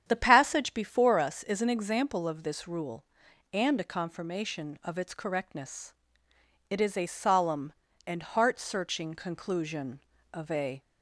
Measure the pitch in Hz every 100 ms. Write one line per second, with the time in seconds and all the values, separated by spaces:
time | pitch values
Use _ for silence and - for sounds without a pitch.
0 | _ 233 - 247 285 311 254 - 208 -
1 | 247 196 151 - - 196 233 233 208 220
2 | 285 196 165 156 160 151 - 170 147 113
3 | _ _ - _ _ 196 262 262 - 180
4 | 170 - 170 185 214 - 151 143 - 170
5 | 185 - 208 185 - 156 135 - - _
6 | _ _ _ _ _ _ _ 196 208 190
7 | 175 - 220 185 170 151 139 _ _ _
8 | - 175 - - 240 - - 202 175 -
9 | 160 160 180 165 - 180 156 160 135 135
10 | _ _ _ 175 151 156 139 135 _ _